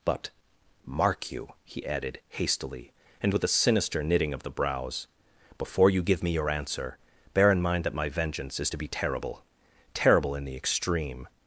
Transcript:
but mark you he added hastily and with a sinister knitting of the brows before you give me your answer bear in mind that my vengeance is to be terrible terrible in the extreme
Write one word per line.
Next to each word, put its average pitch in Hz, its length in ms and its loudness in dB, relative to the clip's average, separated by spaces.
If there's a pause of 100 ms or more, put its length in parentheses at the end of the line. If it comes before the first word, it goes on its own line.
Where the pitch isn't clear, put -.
but - 280 0 (520)
mark 80 480 0
you 58 180 -8 (140)
he - 220 -10
added 67 440 -6
hastily 67 640 -4 (300)
and 101 100 2
with 98 120 0
a - 140 0
sinister 107 440 2
knitting 78 320 2
of 69 100 -8
the 73 60 -8
brows 67 580 -4 (520)
before 95 320 6
you 95 100 2
give 87 220 2
me 87 80 2
your 78 180 0
answer 71 480 -6 (380)
bear 101 160 8
in 92 100 2
mind 87 220 0
that - 100 -2
my 76 160 -2
vengeance 76 500 -4
is 71 120 -2
to - 80 -4
be 73 100 -6
terrible 64 560 -4 (520)
terrible 80 400 4
in 71 80 -4
the 67 120 -8
extreme 69 720 -4 (180)